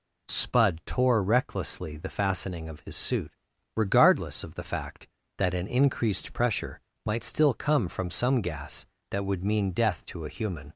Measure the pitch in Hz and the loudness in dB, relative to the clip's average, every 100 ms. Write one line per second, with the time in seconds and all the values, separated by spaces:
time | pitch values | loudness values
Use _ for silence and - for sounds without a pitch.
0 | _ _ - - - 123 107 85 - - | _ _ 2 2 4 4 4 0 -4 0
1 | 127 117 95 123 - 101 85 - 82 78 | 2 2 4 2 0 -4 -4 -4 -6 -6
2 | 85 - 98 95 98 87 80 78 - - | -6 -2 0 0 -2 -4 -6 -8 -6 -2
3 | - 120 76 _ _ _ _ - 101 123 | 0 -2 -4 _ _ _ _ -2 2 6
4 | 160 147 82 - 82 - - 80 71 - | 6 4 -2 -4 -4 -8 -4 -4 -6 -12
5 | - _ _ - 92 87 90 123 139 - | -20 _ _ -2 0 0 0 2 2 4
6 | 113 95 - - 120 - 69 69 _ _ | 0 0 -4 -2 0 0 -6 -10 _ _
7 | - 110 - - 151 - - 151 92 - | -4 -2 -2 2 2 2 0 0 0 -2
8 | 90 - 127 135 87 73 73 - - _ | -2 0 2 2 0 -6 -6 -8 -8 _
9 | _ 98 98 95 95 107 98 92 110 87 | _ -4 0 0 2 2 2 2 0 0
10 | - 87 76 - 107 80 73 | -10 -8 -8 -4 -4 -4 -8